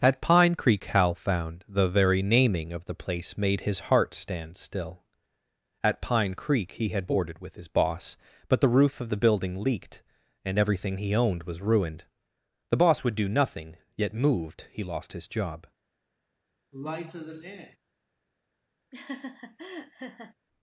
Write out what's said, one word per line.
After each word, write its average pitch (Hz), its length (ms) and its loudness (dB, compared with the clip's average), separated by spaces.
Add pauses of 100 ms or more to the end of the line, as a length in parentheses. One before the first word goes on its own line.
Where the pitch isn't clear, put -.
At 131 160 4
Pine 175 360 6
Creek 110 300 2
Hal 90 280 4
found 85 560 -2
the 98 180 2
very 95 360 4
naming 98 500 2
of 85 120 -8
the 87 100 -6
place - 420 -6
made 98 240 0
his 101 200 -2
heart - 340 2
stand 82 420 -8
still 85 460 -8 (800)
at 107 180 0
Pine 104 340 0
Creek 123 380 -2
he 110 160 -2
had 92 200 -4
boarded 87 320 -2
with 87 160 -14
his 87 140 -16
boss, 82 480 0 (320)
but 127 100 4
the 131 80 4
roof 131 320 4
of 120 80 -8
the 117 80 -2
building 98 480 0
leaked, - 400 -4 (400)
and 98 160 0
everything 98 380 0
he 101 180 -2
owned 98 300 0
was 85 160 -8
ruined; 98 420 0 (680)
the 123 80 2
boss 165 280 4
would 117 100 0
do 101 140 0
nothing 90 480 -2 (180)
yet 101 180 -2
moved, 110 600 -2
he 107 100 -8
lost 85 300 -6
his 90 160 -10
job. 85 380 -6 (4000)